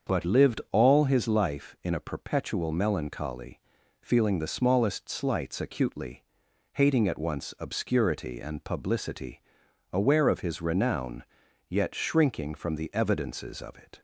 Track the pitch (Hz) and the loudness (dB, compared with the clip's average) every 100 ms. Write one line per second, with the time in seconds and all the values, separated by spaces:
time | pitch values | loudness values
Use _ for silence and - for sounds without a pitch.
0 | - 90 85 120 139 110 - 101 123 147 | 0 0 4 6 6 4 -2 4 6 6
1 | 143 135 113 107 90 73 - - 90 82 | 4 2 2 2 0 -2 -12 -8 -2 -2
2 | - - - 143 - 95 82 80 107 95 | -4 -10 -2 -4 -2 -2 -2 0 0 0
3 | 73 - 71 62 60 - _ _ _ _ | -4 -6 -6 -6 -12 -16 _ _ _ _
4 | - 120 107 92 78 - 123 127 110 - | 0 2 4 2 -2 0 2 4 2 -2
5 | - - 135 101 69 - - - 131 - | -10 -6 -2 -2 -4 -8 -8 -2 -2 -2
6 | 67 - _ _ _ _ _ - 143 135 | -10 -10 _ _ _ _ _ 0 2 4
7 | 101 - 80 73 - - 76 - - 127 | 2 0 -2 -2 -6 -10 -8 -8 0 2
8 | 101 76 65 60 73 76 - 82 87 113 | 2 0 -4 -8 -6 -8 -6 -4 -2 -2
9 | - - 64 - _ _ _ _ _ 92 | -2 -8 -10 -12 _ _ _ _ _ 0
10 | 107 156 139 90 87 78 85 85 123 82 | 2 4 2 2 -2 -2 0 2 2 0
11 | 64 60 - _ _ _ _ 95 92 - | -4 -10 -14 _ _ _ _ -2 -2 -4
12 | - 160 147 - 73 76 85 78 80 107 | 0 2 2 2 -6 -4 -4 -4 -2 -2
13 | 104 85 65 - 57 53 57 - - - | 0 0 -2 -6 -10 -10 -12 -14 -20 -20